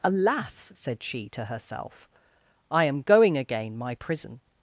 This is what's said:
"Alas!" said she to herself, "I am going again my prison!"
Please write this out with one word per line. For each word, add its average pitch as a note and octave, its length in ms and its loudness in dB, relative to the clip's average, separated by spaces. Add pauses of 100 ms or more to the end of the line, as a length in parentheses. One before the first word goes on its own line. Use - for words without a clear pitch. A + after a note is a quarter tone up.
"Alas!" G3 720 0
said - 280 -8
she A2 260 -8
to A2+ 160 -8
herself, - 640 -12 (640)
"I D#3+ 140 4
am C#3 160 0
going G#3 360 6
again A2 400 -4
my B2 180 -6
prison!" C#3 480 -8 (220)